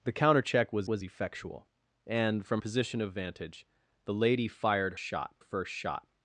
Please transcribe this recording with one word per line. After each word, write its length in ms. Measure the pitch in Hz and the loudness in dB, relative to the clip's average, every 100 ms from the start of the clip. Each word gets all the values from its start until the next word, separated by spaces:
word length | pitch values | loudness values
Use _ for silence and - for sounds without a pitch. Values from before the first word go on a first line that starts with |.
The 100 | - | -6
countercheck 600 | - 151 147 - 123 113 | 2 6 6 4 2 2
was 160 | 107 98 | 0 0
was 160 | 107 | -4
effectual, 640 | 92 - 92 - 87 - _ _ _ _ - | -4 -6 -6 -6 -12 -14 _ _ _ _ -4
and 400 | 113 113 107 98 | 0 2 0 0
from 140 | 110 | -2
position 440 | 107 117 120 117 | 0 -2 -2 -2
of 120 | 104 | -4
vantage 540 | 95 90 - 82 - _ _ _ _ | -4 -8 -8 -12 -12 _ _ _ _
the 100 | - | -6
lady 340 | 104 113 123 113 | 2 4 4 0
fired 460 | - 110 101 95 92 | 0 2 2 0 -4
shot 340 | - 90 - _ | -6 -4 -6 _
first 340 | _ 98 87 | _ -6 -4
shot. 340 | - 95 71 _ _ | -6 -6 -6 _ _